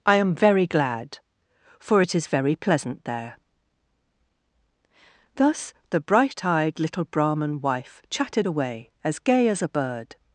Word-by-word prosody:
I 205 0 +7
am 200 -3 +3
very 195 -1 +5
glad; 135 -6 -2 0.6
for 210 -3 +4
it 185 0 +2
is 165 -2 -1
very 145 +2 +1
pleasant 155 - -1
there." 120 -1 -8 2.0
Thus 290 +3 +1 0.2
the 170 - +1
bright 210 - +2
eyed 160 -2 +1
little 165 +2 -2
Brahman 150 -1 -1
wife 135 -2 -4
chatted 235 -8 -1
away, 125 -9 -4
as 155 -1 -3
gay 255 -2 +4
as 205 -4 0
a 175 - 0
bird. 130 -6 -5
155 Hz, 140 wpm, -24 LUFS, 140-195 Hz, 2.0 s, I